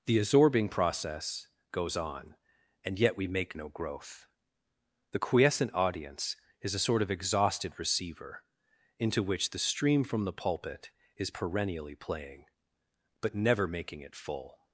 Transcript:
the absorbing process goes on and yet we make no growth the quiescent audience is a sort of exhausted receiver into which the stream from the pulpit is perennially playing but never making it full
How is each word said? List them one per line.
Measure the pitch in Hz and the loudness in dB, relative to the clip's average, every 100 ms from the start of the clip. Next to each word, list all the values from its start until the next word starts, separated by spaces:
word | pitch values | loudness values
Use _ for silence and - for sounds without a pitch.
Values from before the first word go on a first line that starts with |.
| - | 4
the | 113 | 2
absorbing | 104 139 151 123 104 | 6 8 8 6 0
process | - 87 - 82 78 - - - _ _ | 2 2 0 -6 -6 -8 -10 -14 _ _
goes | 92 85 | -4 -2
on | 87 80 69 80 - _ _ _ _ | -2 -4 -8 -14 -20 _ _ _ _
and | 92 95 | -8 2
yet | 117 | 2
we | 95 92 | 2 -2
make | 92 90 | -2 -4
no | 78 76 | -8 -10
growth | - 80 73 - - - _ _ _ _ _ _ _ _ | -6 -6 -6 -12 -18 -20 _ _ _ _ _ _ _ _
the | - | -4
quiescent | - 123 143 - 120 | 4 6 6 4 0
audience | 90 92 85 71 71 - - _ _ | 2 0 0 -10 -8 -10 -10 _ _
is | 104 | -6
a | 98 | -2
sort | - 113 | 2 2
of | 98 | 2
exhausted | 92 90 104 101 - 90 - | -2 0 2 2 2 -8 -6
receiver | 82 - 90 80 71 - _ _ _ _ _ _ | -4 -2 -4 -10 -14 -14 _ _ _ _ _ _
into | 113 110 | 0 0
which | 95 92 - | 0 0 -2
the | 92 | -2
stream | - - 143 147 | -4 0 2 2
from | 131 110 | 2 -2
the | 98 | -2
pulpit | - 95 85 78 67 - _ _ - | -2 -4 -4 -6 -10 -16 _ _ -8
is | 95 | -8
perennially | - 90 95 101 82 76 73 | -4 -2 0 -2 -4 -8 -12
playing | - 80 69 67 - _ _ _ _ _ _ _ | -6 -6 -6 -16 -20 _ _ _ _ _ _ _
but | 110 | -4
never | 104 110 110 90 | 0 2 4 2
making | 87 80 76 | -2 -6 -12
it | 71 - | -14 -14
full | - 71 65 - _ | -8 -8 -8 -20 _